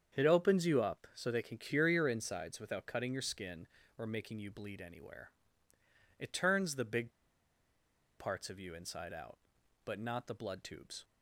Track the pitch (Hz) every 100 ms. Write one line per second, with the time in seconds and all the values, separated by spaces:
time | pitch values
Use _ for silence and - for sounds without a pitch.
0 | _ - 143 175 185 190 170 139 101 -
1 | - - 127 117 - 117 - 143 165 170
2 | 147 113 - 90 85 - 107 98 - 123
3 | 123 131 - - 95 82 87 - _ -
4 | 113 110 - 110 101 104 104 98 87 80
5 | - - - _ _ _ _ _ _ _
6 | _ _ 135 - 180 196 185 139 113 117
7 | 117 _ _ _ _ _ _ _ _ _
8 | _ _ - 92 - 95 92 82 87 82
9 | 87 82 62 - _ _ _ _ - 101
10 | 117 120 - 113 110 95 - - - -
11 | - _